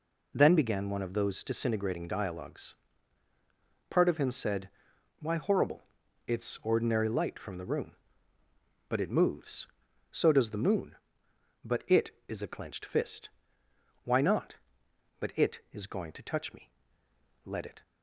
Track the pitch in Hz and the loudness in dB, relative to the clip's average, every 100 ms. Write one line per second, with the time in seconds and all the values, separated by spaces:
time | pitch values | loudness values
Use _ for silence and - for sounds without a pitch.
0 | _ _ _ 123 147 175 113 98 101 101 | _ _ _ 6 6 8 4 0 0 -2
1 | 92 98 101 95 - - 110 107 95 85 | -2 0 0 -2 -4 -2 0 0 -2 -4
2 | 85 98 95 82 71 82 - - _ _ | -4 -2 -2 -4 -10 -12 -14 -16 _ _
3 | _ _ _ _ _ _ _ _ _ 185 | _ _ _ _ _ _ _ _ _ 4
4 | 175 156 135 - 110 101 - _ _ _ | 4 2 0 0 -2 -2 -6 _ _ _
5 | _ _ 151 165 - 196 110 - _ _ | _ _ -6 -4 0 2 2 -2 _ _
6 | _ _ - 117 - - 113 113 117 113 | _ _ -4 -2 -2 -4 0 2 2 2
7 | 110 123 170 - - 90 92 147 82 _ | 0 0 -2 -6 -10 -8 -4 -4 -4 _
8 | _ _ _ _ _ _ _ _ _ 107 | _ _ _ _ _ _ _ _ _ -4
9 | 90 127 160 73 - - - _ _ _ | 0 2 2 0 -10 -12 -12 _ _ _
10 | _ - 165 139 113 104 147 220 - - | _ 2 4 6 2 0 2 0 -2 -18
11 | _ _ _ _ _ _ 113 120 - 185 | _ _ _ _ _ _ -4 -4 4 4
12 | - _ - 104 101 - 80 - - 151 | 4 _ -10 -6 -6 -8 -10 -10 -2 -2
13 | - - - _ _ _ _ _ _ _ | -2 -8 -12 _ _ _ _ _ _ _
14 | 123 127 147 208 - - _ _ _ _ | 0 2 4 2 -2 -20 _ _ _ _
15 | _ _ 104 - 143 - _ 107 95 101 | _ _ -6 2 0 0 _ -10 -6 -6
16 | 82 - - 156 - - - _ _ _ | -6 -10 -6 -6 -6 -14 -20 _ _ _
17 | _ _ _ _ 101 95 - - _ _ | _ _ _ _ -8 -8 -8 -16 _ _